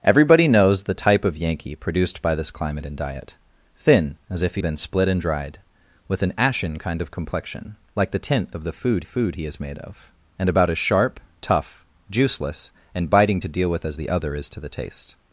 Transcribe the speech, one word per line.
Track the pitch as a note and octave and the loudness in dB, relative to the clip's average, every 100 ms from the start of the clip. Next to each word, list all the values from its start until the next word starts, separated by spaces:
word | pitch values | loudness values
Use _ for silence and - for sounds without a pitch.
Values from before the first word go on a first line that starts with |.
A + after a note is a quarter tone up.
Everybody | - G#2 D3+ E3 E3 | 6 6 8 8 8
knows | A2 F#2+ G2 | 6 6 4
the | - | 0
type | F#2 G#2+ G#2 | 0 2 4
of | G2+ D2 | 2 -2
Yankee | E2 D#2+ - | -2 -2 -6
produced | D2+ - E2+ F2+ - | -8 -4 0 -2 -2
by | E2 | -2
this | D#2 D2+ | -2 -4
climate | - D2+ D2 C#2+ | -4 -6 -6 -8
and | C#2+ | -8
diet: | C#2+ C2+ - - _ _ _ | -8 -8 -14 -20 _ _ _
thin, | _ - A#2+ D2+ - _ | _ 4 4 4 -8 _
as | F2 | -2
if | F2+ | -2
he | - | -2
been | D#2+ D#2 | -4 -4
split | - F#2+ F#2+ | -2 0 2
and | F#2 | 2
dried; | E2 D2 C#2+ - _ _ _ _ - | 0 -4 -6 -14 _ _ _ _ -6
with | F#2+ | -2
an | F2+ - | -2 0
ashen | B2+ B2 F2 D#2 | -2 -2 -6 -6
kind | F2+ E2+ | -6 -6
of | D#2+ | -6
complexion, | - D#2+ E2+ - - - G#2+ _ - | -8 -6 -6 -8 -14 -14 -18 _ -2
like | F#2+ | -2
the | - | -2
tint | - C3+ - | 0 -2 -2
of | E2 | -6
the | E2 | -8
food | - B2 G2 | -4 -2 -2
food | C#2+ B2+ G#2+ D#2 | -2 -2 -2 -2
he | D#2 | -8
is | - | -8
made | C#2+ D2 | -10 -10
of; | - - - _ _ - | -14 -18 -20 _ _ -2
and | F#2 | 2
about | E2+ F2 | 4 2
as | D#2+ | 0
sharp, | - G2 B2 - - _ | 0 2 0 -4 -20 _
tough, | - F2 - - _ _ _ | 0 0 0 -20 _ _ _
juiceless, | G2 C3+ - D2 - - _ _ | 0 0 0 -4 -8 -16 _ _
and | F2+ D#2+ | -6 2
biting | G2+ G#2 F#2+ | 4 4 0
to | E2 | -2
deal | F2+ F2+ | -2 -2
with | E2+ | -2
as | D#2+ | -4
the | D2 D#2 | -6 -4
other | F2 D#2+ | -2 -2
is | D2 C#2+ | -6 -8
to | - | -10
the | D2+ | -12
taste. | - B1 - - - _ | -10 -10 -8 -12 -14 _